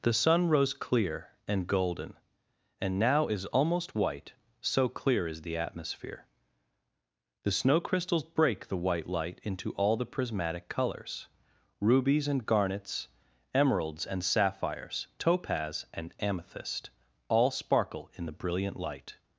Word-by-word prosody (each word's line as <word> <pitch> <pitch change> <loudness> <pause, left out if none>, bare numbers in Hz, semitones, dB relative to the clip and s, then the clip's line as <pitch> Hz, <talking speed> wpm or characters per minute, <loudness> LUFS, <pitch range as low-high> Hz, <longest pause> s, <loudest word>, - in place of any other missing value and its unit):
The 120 - +3
sun 165 +9 +5
rose 140 -3 +4
clear 105 -10 -1 0.2
and 95 -4 0
golden 95 -3 -1 0.6
and 95 0 -1
now 140 +9 +4
is 100 -3 -2
almost 170 - +1
white, 70 -10 -2 0.3
so 130 +1 +2
clear 125 -8 +1
is 80 -1 -7
the 85 -1 -4
atmosphere. 85 0 -6 1.2
The 100 - +1
snow 135 +10 +5
crystals 175 -2 0
break 160 -7 +1
the 95 -2 -2
white 85 -3 0
light 85 -1 -3
into 95 -2 -4
all 105 +3 +3
the 125 - -2
prismatic 90 -9 -3
colors, - - -3 0.5
rubies 135 +7 +4
and 135 -6 0
garnets, 100 -2 0 0.4
emeralds 130 - +2
and 95 -2 -3
sapphires, 95 -1 0
topaz 80 - 0
and 85 0 -8
amethyst, 100 -4 -4 0.4
all - - +5
sparkle - - 0
in 85 - -6
the 80 - -5
brilliant 90 +5 -3
light. - - -7
100 Hz, 135 wpm, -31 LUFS, 90-135 Hz, 1.2 s, sun